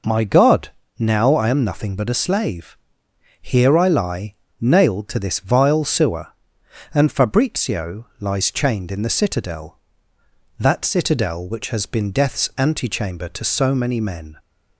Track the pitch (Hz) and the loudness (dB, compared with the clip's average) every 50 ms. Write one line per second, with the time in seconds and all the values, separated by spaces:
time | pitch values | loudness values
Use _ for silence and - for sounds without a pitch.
0 | - 110 110 113 113 101 - 165 226 262 175 92 - - _ _ _ _ _ - | -2 0 0 0 0 4 4 6 6 6 4 2 0 -10 _ _ _ _ _ -4
1 | 113 110 110 104 110 131 151 139 110 113 131 147 127 101 90 - - 101 95 92 | 0 0 2 2 4 4 2 2 2 0 0 0 0 -2 -2 -4 -6 -6 -4 -4
2 | 104 110 120 - - - 185 214 226 147 92 85 - - - _ _ _ _ _ | -4 -2 0 -2 0 0 0 -2 -2 -4 -6 -8 -12 -16 -20 _ _ _ _ _
3 | _ _ _ _ _ _ _ _ - - - 123 123 131 147 170 180 190 170 117 | _ _ _ _ _ _ _ _ -8 0 2 4 4 6 4 4 4 2 2 0
4 | 90 90 90 90 101 104 _ _ _ _ _ _ 113 120 151 196 190 120 92 98 | 0 -2 -6 -6 -8 -10 _ _ _ _ _ _ 0 4 4 6 4 4 2 -2
5 | 104 - - 113 95 92 - - - 92 123 127 135 143 151 156 151 - - - | -6 -6 -6 -4 -2 -2 -4 -4 -2 0 2 4 4 4 2 0 0 -2 0 2
6 | 165 117 85 80 78 - _ _ _ _ _ _ _ _ - - - - - 147 | 2 0 0 -4 -10 -14 _ _ _ _ _ _ _ _ -20 -20 -20 -2 2 2
7 | 151 147 - - 131 110 - 214 269 247 - - - - 107 85 82 85 92 110 | 2 2 4 2 0 4 4 2 2 2 0 -2 -2 -2 -2 -4 -4 -6 -10 -12
8 | 117 _ _ _ 101 101 98 98 92 - _ - - 139 113 101 92 85 98 98 | -14 _ _ _ -4 -4 -2 0 -2 -2 _ 0 0 0 0 -2 -4 -6 -6 -4
9 | 107 117 - - 214 196 - 123 - 90 82 78 78 80 _ _ _ _ _ _ | -2 0 2 2 0 0 -2 -4 -4 -6 -10 -10 -12 -16 _ _ _ _ _ _
10 | _ _ _ _ _ _ _ _ _ _ _ - 107 135 160 - - - - 185 | _ _ _ _ _ _ _ _ _ _ _ 0 0 0 0 2 -2 0 0 0
11 | - - 156 113 107 87 85 85 90 90 110 107 - - 127 110 - - - 113 | 0 0 0 0 0 -4 -4 -8 -8 -8 -8 -8 -8 -6 -4 -4 -4 -2 -2 -4
12 | 101 101 95 135 139 135 - - - - _ - 135 151 156 - - 113 - - | -2 -2 0 0 -2 0 0 -4 -4 -4 _ -2 0 0 0 -2 -4 -6 -4 -4
13 | 113 92 90 82 90 85 - - 101 - - - 135 131 139 131 123 123 123 117 | -4 -6 -6 -8 -10 -8 -8 -4 -2 0 2 2 2 0 0 -2 -2 -2 -2 -2
14 | 110 101 90 82 78 78 76 - _ _ _ _ _ _ _ | -4 -4 -6 -8 -12 -16 -18 -20 _ _ _ _ _ _ _